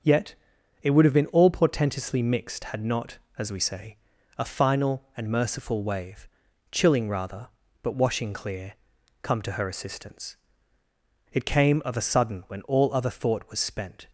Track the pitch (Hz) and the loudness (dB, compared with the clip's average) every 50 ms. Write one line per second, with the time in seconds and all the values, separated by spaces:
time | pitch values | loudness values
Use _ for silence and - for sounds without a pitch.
0 | _ 151 143 131 - - - _ _ _ _ _ _ _ _ _ - 143 143 151 | _ 4 4 4 2 -6 -18 _ _ _ _ _ _ _ _ _ 0 4 6 8
1 | 160 151 131 143 147 - - 170 175 185 170 - 165 151 - - 151 143 - 135 | 6 8 6 4 2 4 6 6 6 6 6 4 2 2 4 0 0 0 0 -4
2 | - - - 127 117 120 123 113 - - - - - - - 107 107 113 117 117 | -8 -4 -2 0 0 2 0 -2 -4 -8 -14 -12 -10 -10 -8 -6 -2 -2 -2 -2
3 | 120 - - - _ _ _ - 110 104 101 95 - - 98 92 98 110 - _ | -4 -8 -16 -20 _ _ _ -10 -8 -6 -4 -4 -4 -4 -4 -8 -12 -16 -18 _
4 | _ _ _ _ _ _ _ - 120 - - - 143 131 135 139 139 135 135 131 | _ _ _ _ _ _ _ -8 -6 -6 0 2 2 2 4 2 0 0 -2 -4
5 | _ _ _ - 113 107 117 120 123 113 - - - - 120 104 101 104 101 95 | _ _ _ -10 -6 -2 -2 -2 -2 -2 -4 -8 -6 -4 -4 -4 -2 -4 -4 -6
6 | 90 92 98 - - - _ _ _ _ _ _ _ _ - - - 170 143 123 | -8 -10 -16 -20 -20 -20 _ _ _ _ _ _ _ _ -2 2 4 4 4 4
7 | 113 104 104 95 92 90 95 101 117 - _ _ _ _ _ _ - 123 104 127 | 0 -2 -4 -4 -4 -6 -10 -14 -14 -18 _ _ _ _ _ _ -6 -4 0 2
8 | 127 123 - - 123 107 101 - - 104 95 92 95 98 - _ _ _ _ _ | 0 0 0 -4 -6 -6 -8 -8 -8 -8 -8 -8 -10 -14 -16 _ _ _ _ _
9 | _ _ _ _ - - 123 113 95 - 95 - 101 95 92 - - 95 - - | _ _ _ _ -4 -2 -2 -2 -2 -6 -4 -4 -4 -4 -4 -8 -10 -12 -12 -12
10 | - - - - - - - _ _ _ _ _ _ _ _ _ _ _ _ _ | -14 -16 -16 -14 -16 -16 -16 _ _ _ _ _ _ _ _ _ _ _ _ _
11 | _ _ _ _ _ _ - 139 - - - 147 143 143 143 156 - 135 120 117 | _ _ _ _ _ _ -6 -4 -2 0 2 4 4 4 4 2 0 -4 -6 -4
12 | - - - 127 123 110 104 92 87 _ 98 101 - - 135 135 139 131 139 131 | -6 0 2 2 2 2 -4 -12 -10 _ -12 -12 -6 0 2 2 2 2 2 -2
13 | 120 127 - - - 120 110 101 - _ - - - - - - 101 90 - - | -2 -2 -6 -2 -2 -2 -2 -2 -6 _ -8 -8 -8 -6 -6 -8 -10 -10 -12 -18
14 | - - | -20 -20